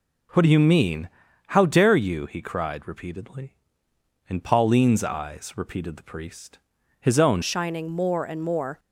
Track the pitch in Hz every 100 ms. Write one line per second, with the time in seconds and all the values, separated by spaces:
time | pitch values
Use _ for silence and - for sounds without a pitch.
0 | _ _ _ 175 165 156 151 170 95 78
1 | 87 _ _ _ _ 202 185 170 208 190
2 | 95 80 71 87 - 90 80 76 80 78
3 | 90 85 - 135 135 _ _ _ _ _
4 | _ _ _ 92 - 117 113 120 127 110
5 | 90 76 73 78 - - - 95 85 76
6 | - 82 82 - - _ _ _ _ _
7 | 139 120 156 92 - 180 170 165 160 165
8 | 180 170 147 160 160 170 135 156 _